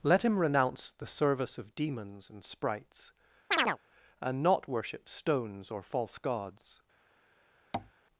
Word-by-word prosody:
Let 180 +10 +7
him 215 -4 +5
renounce 140 -6 +3
the - - -10
service 140 -4 +2
of 110 -2 -13
demons 105 -10 -5
and 105 -3 -17
sprites, - - -5 1.1
and 130 +2 -2
not 185 -1 +5
worship 115 -5 -4
stones 110 - -1
or 105 -3 -6
false 115 +3 -3
gods. 100 -7 -5
125 Hz, 115 wpm, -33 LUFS, 105-145 Hz, 1.1 s, Let